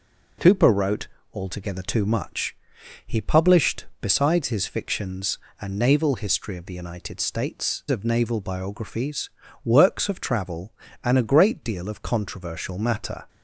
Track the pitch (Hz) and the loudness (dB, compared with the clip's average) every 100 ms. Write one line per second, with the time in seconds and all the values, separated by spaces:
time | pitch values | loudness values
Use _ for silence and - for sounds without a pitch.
0 | _ _ _ - - 208 147 101 98 104 | _ _ _ 4 4 6 4 4 0 -2
1 | - - _ 104 95 - 101 92 - 117 | -6 -16 _ -8 -6 -6 -6 -6 -2 0
2 | 101 110 - - - - _ - - - | 2 0 -2 -6 -8 -10 _ -20 -20 -20
3 | - 113 - 160 165 180 - - - - | -2 -2 4 4 6 4 4 -6 -12 -8
4 | - - 143 170 - 107 - - - - | -4 0 2 2 -2 -4 -4 -6 -6 -6
5 | 98 92 95 - - _ 98 98 123 143 | -4 -4 -6 -8 -14 _ -6 0 4 4
6 | 151 120 104 - - 90 87 90 87 87 | 2 0 -2 -4 -4 -8 -8 -8 -8 -10
7 | - 98 - 117 135 - - - - 117 | -12 -8 -6 -4 -4 -4 -8 -6 -4 -2
8 | 113 117 113 113 95 92 95 104 - 113 | 0 0 0 -2 -4 -4 -6 -6 -8 -4
9 | 139 147 - _ - - 113 123 180 - | -6 -6 -10 _ -20 -10 4 6 6 4
10 | - 190 - 113 92 82 101 _ - - | -4 -4 -2 -2 -2 -6 -8 _ -20 -6
11 | 123 131 110 139 208 175 - 92 92 107 | 2 2 6 6 6 0 -6 -6 -6 -8
12 | - 117 101 - 87 82 - 92 113 110 | -2 -2 -2 -6 -8 -8 -6 -4 -2 -2
13 | - 82 - _ | -4 -10 -12 _